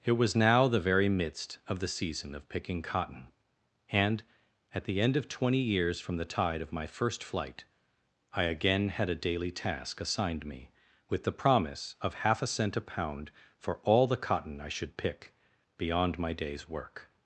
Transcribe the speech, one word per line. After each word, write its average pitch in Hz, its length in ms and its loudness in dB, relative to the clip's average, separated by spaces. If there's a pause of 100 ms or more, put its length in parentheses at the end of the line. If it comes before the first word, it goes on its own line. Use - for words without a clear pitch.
It 120 100 2
was 117 220 2
now 117 320 6
the 117 120 2
very 95 300 4
midst 90 580 -2
of 95 120 -4
the 92 80 -2
season 78 460 -6
of 71 160 -12
picking 90 320 -4
cotton, 67 460 -6 (640)
and, 104 320 2 (500)
at 95 120 -4
the 95 140 -2
end 123 160 4
of 151 120 0
twenty 127 320 0
years 92 400 2
from 87 180 -4
the 82 80 -2
tide 85 340 -2
of 78 120 -8
my 78 160 -4
first - 360 -4
flight, 73 420 -6 (680)
I 95 100 0
again 95 460 2
had 92 220 0
a 82 100 -4
daily 87 300 -2
task 73 500 -6
assigned 85 420 -2
me, 67 280 -12 (360)
with - 160 -4
the 92 140 -2
promise 98 640 2
of 95 140 -4
half - 260 2
a 123 60 -2
cent 107 280 -2
a 113 60 0
pound 76 480 -6 (300)
for - 240 -2
all 117 240 6
the 120 100 0
cotton 78 420 -2
I 76 100 -8
should - 280 -6
pick, - 380 -6 (420)
beyond 85 400 0
my 85 160 -2
day's 73 340 -6
work. - 440 -10 (140)